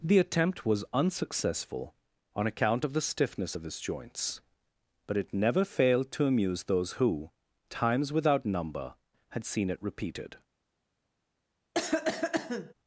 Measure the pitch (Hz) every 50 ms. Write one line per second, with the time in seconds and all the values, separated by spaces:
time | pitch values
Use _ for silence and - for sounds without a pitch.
0 | - 160 202 190 175 - - 165 165 180 180 - - 113 107 101 101 - - 127
1 | 156 185 - - - - - - - 90 82 - - - - 64 64 - _ _
2 | _ _ _ _ _ _ _ 107 104 110 - - 120 107 113 123 - 139 139 156
3 | - - - - 143 120 - - 95 85 - 82 80 80 - - - - 82 71
4 | 62 - _ - - - - - _ _ _ _ _ _ _ _ _ _ _ _
5 | _ - 101 101 92 _ - 98 101 113 127 170 - - - - 131 127 123 123
6 | 135 - - - 147 139 131 117 98 92 90 90 - - 95 90 90 87 - -
7 | 131 113 85 73 76 - _ _ _ _ _ _ _ _ - - 120 117 117 131
8 | 147 139 147 160 147 156 143 135 - 107 95 90 82 80 73 71 65 65 - _
9 | _ _ _ _ _ _ - 117 110 - - 107 101 92 90 - 101 104 - -
10 | 110 87 - - - - - - _ _ _ _ _ _ _ _ _ _ _ _
11 | _ _ _ _ _ _ _ _ _ _ _ _ _ _ _ - - - - 320
12 | - 320 - - 330 320 - - - - 240 208 165 - - _ _